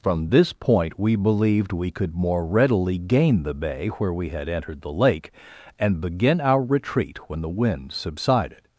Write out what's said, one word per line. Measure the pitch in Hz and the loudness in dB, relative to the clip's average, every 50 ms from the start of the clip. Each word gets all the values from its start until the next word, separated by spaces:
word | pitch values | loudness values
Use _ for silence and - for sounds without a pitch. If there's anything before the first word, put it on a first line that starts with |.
From | - 95 87 80 80 78 | 0 0 0 0 0 4
this | 110 151 175 - - | 4 4 4 4 -2
point | _ - - 117 95 85 - - | _ 2 2 4 4 2 0 -2
we | - 101 110 113 | -2 0 0 2
believed | 104 95 110 107 104 110 110 104 104 104 92 98 | 2 2 2 2 2 2 2 2 2 0 0 -2
we | 85 90 90 | -4 -4 -4
could | - - 98 82 80 | -4 -4 -4 -4 -2
more | 87 90 87 87 87 85 | -2 0 0 0 -2 -2
readily | 82 92 110 131 135 120 95 90 92 92 | 0 2 2 4 4 2 2 2 0 -2
gain | 90 90 90 123 135 165 160 123 90 73 | -4 -2 0 2 4 4 4 4 2 0
the | 73 71 | -2 -6
bay | 69 80 78 - - 80 107 - | -4 -4 -6 -4 -4 -6 -6 -4
where | - 104 92 87 | -2 -4 -2 -2
we | 87 90 73 | -4 -4 -4
had | 76 78 73 | -6 -6 -6
entered | 82 85 82 78 - 78 71 | -4 -4 -6 -6 -8 -12 -10
the | - 73 | -10 -8
lake, | 73 87 139 135 87 82 - - _ - - - - - - - _ | -2 2 2 2 2 0 -8 -16 _ -20 -20 -20 -20 -20 -20 -20 _
and | _ 107 107 95 80 | _ 0 0 0 0
begin | 80 90 85 90 110 131 170 175 | -2 -4 -2 0 2 2 2 2
our | 143 135 135 135 127 | 2 2 2 2 2
retreat | 120 139 139 - - - 131 95 - - - - | 0 -2 -2 -2 -2 -2 -2 -2 -2 -8 -18 -10
when | - 78 80 | -8 -6 -6
the | 80 82 | -4 -4
wind | 87 101 120 113 87 69 67 67 | -2 0 0 0 0 -2 -6 -12
subsided. | - - - 90 76 - - - 131 120 85 65 - - _ _ _ | -12 -8 -8 -8 -8 -4 0 0 2 2 0 -4 -10 -18 _ _ _